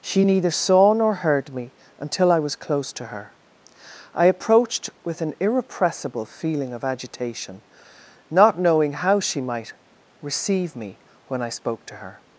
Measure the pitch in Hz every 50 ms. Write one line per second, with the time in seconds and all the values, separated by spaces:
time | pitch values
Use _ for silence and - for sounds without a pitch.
0 | - - - 190 196 196 190 190 170 175 160 - - - 185 185 196 208 220 226
1 | 220 220 202 175 - 160 147 139 131 - 131 127 120 127 _ _ - - _ -
2 | - 151 - - 185 180 170 165 147 147 - _ - - 151 143 135 - - -
3 | 123 110 117 101 104 - _ _ _ _ _ _ _ - _ _ - - - -
4 | - - - - 175 185 180 - - - 226 233 247 - - - - - _ _
5 | _ 170 160 - 170 156 - _ 185 208 240 262 - - - - 190 170 165 -
6 | - 131 - 120 110 - - - - 160 160 143 139 127 123 117 127 135 131 120
7 | - 120 - - 123 120 113 - - - 95 101 _ _ _ - - - - -
8 | - - - _ _ _ 156 180 202 226 - 170 185 170 165 156 151 147 143 143
9 | 170 185 202 202 190 - - 147 127 127 120 117 110 - - _ _ _ _ _
10 | _ _ _ _ - 143 - - - - 196 190 180 165 - 123 110 98 98 _
11 | _ _ _ _ _ _ 131 127 120 117 - - _ 123 113 113 _ - 110 101
12 | 98 95 104 - _ _ _